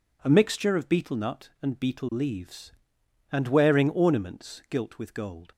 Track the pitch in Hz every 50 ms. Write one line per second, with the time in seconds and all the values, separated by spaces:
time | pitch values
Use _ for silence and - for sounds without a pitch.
0 | _ _ _ _ - 135 147 202 214 - - - - 208 196 175 135 _ 170 175
1 | - - 139 110 104 110 - _ - - _ _ - 139 123 - 131 131 127 -
2 | 135 120 110 120 147 143 110 92 90 - - - - - - _ _ _ _ _
3 | _ _ _ _ _ _ - 139 135 120 131 151 143 151 147 139 139 147 - 180
4 | 175 175 151 113 92 90 - - - - - - _ _ - 131 110 - - -
5 | 113 - _ - 107 98 87 82 87 - _